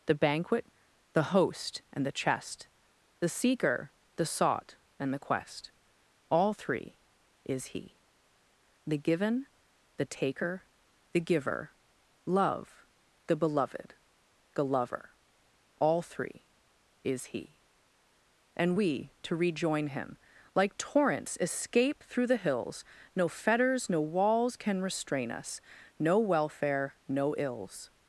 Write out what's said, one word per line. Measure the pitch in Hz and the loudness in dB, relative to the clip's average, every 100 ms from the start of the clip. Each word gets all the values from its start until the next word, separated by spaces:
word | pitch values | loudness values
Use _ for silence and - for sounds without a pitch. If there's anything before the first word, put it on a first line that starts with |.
| - | 2
The | |
banquet, | 147 151 151 175 233 - _ _ _ _ | 2 4 2 0 -2 -4 _ _ _ _
the | 165 151 | 0 4
host, | 190 156 - - - _ | 4 4 0 -10 -12 _
and | - | -4
the | 135 | -4
chest, | - - 120 - - - _ _ _ _ _ | 0 0 0 -4 -16 -16 _ _ _ _ _
The | 170 | -4
seeker, | - 247 262 151 123 - _ _ | 2 0 2 0 0 -6 _ _
the | - | -4
sought, | 165 - 165 117 - - _ _ | -4 2 2 2 -6 -20 _ _
and | 139 | -4
the | 135 | -4
quest, | - 104 - - - _ _ _ _ _ _ | -2 -4 -4 -18 -18 _ _ _ _ _ _
All | 165 202 | 2 2
three, | 208 - 131 - _ _ _ _ _ | -2 -4 -6 -6 _ _ _ _ _
Is | - 131 - | -6 -6 -6
he. | - - _ _ _ _ _ _ _ _ _ | -12 -12 _ _ _ _ _ _ _ _ _
The | - 151 | -4 -2
given, | 147 165 214 240 277 _ _ _ _ - | 0 0 0 -2 -4 _ _ _ _ -8
the | |
taker, | 143 - 139 - 175 185 _ _ _ _ _ | -6 -2 -4 -2 -6 -6 _ _ _ _ _
the | 175 | -2
giver, | 165 165 135 71 156 _ _ _ _ _ | 2 0 2 -4 -8 _ _ _ _ _
Love, | - 190 180 - - - _ _ _ _ - | 0 2 2 0 -8 -20 _ _ _ _ -2
the | |
beloved, | 156 165 147 123 - - - _ _ _ _ _ | 0 2 2 0 -4 -14 -20 _ _ _ _ _
the | - | -2
lover, | 139 131 120 - - _ _ _ _ _ _ _ | 2 2 0 -6 -12 _ _ _ _ _ _ _
All | 151 170 | 2 2
three, | - - 71 - _ _ _ _ _ _ | -2 -8 -8 -10 _ _ _ _ _ _
Is | - 127 | -4 -4
he. | - - - _ _ _ _ _ _ _ _ _ _ | -6 -10 -10 _ _ _ _ _ _ _ _ _ _
And | - 175 180 | 0 2 4
we, | 196 135 - _ | 2 0 -6 _
to | - 160 | -6 0
rejoin | 175 156 165 151 147 | 0 2 0 0 -2
him, | 135 85 - _ - - 190 | -6 -8 -12 _ -20 -2 0
like | 202 - | 0 -2
torrents, | - 285 269 143 - - | 0 2 2 0 -4 -4
escape | 170 - - 240 262 - | -4 -4 0 2 2 -2
through | - - 240 | -6 -2 0
the | 247 | 2
hills; | 175 123 - - - - - | 2 -2 -4 -10 -18 -20 -8
No | 185 170 | -2 -2
fetters, | - - 233 254 254 - | 0 2 4 2 0 0
no | 165 | -2
walls | 151 180 202 226 247 - | 0 2 4 4 0 -2
can | 214 190 | -2 -2
restrain | 185 - - 139 117 | -2 -6 -4 -4 -2
us, | - - - - - - _ | -8 -10 -14 -16 -20 -20 _
no | 156 202 | 2 4
welfare, | 220 165 151 - 147 139 139 - - | 4 2 2 0 0 0 -2 -8 -4
no | 139 139 - | 0 0 0
ills. | 139 117 95 - - _ | -4 -4 -10 -14 -18 _